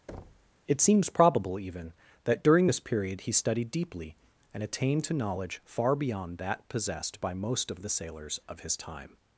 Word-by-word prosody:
It 145 Hz, 0 st, +1 dB
seems 205 Hz, -3 st, +7 dB
probable 100 Hz, -, +4 dB
even, 90 Hz, -3 st, -11 dB, 0.3 s
that 120 Hz, 0 st, +1 dB
during 165 Hz, +4 st, +7 dB
this -, -, +3 dB
period 95 Hz, -5 st, -4 dB
he 115 Hz, -, -5 dB
studied 115 Hz, +1 st, +2 dB
deeply, 85 Hz, -, -6 dB, 0.4 s
and 105 Hz, -, -7 dB
attained 135 Hz, +8 st, -1 dB
to 165 Hz, -, -3 dB
knowledge 95 Hz, -, -4 dB
far 120 Hz, +4 st, +1 dB
beyond 100 Hz, -, -4 dB
that 90 Hz, +2 st, -6 dB
possessed -, -, -4 dB
by 95 Hz, -1 st, -4 dB
most 110 Hz, +7 st, -2 dB
of -, -, -9 dB
the 105 Hz, -, -9 dB
sailors 80 Hz, -5 st, -4 dB
of -, -, -13 dB
his -, -, -1 dB
time. -, -, -13 dB
105 Hz, 175 wpm, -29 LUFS, 95-140 Hz, 0.4 s, seems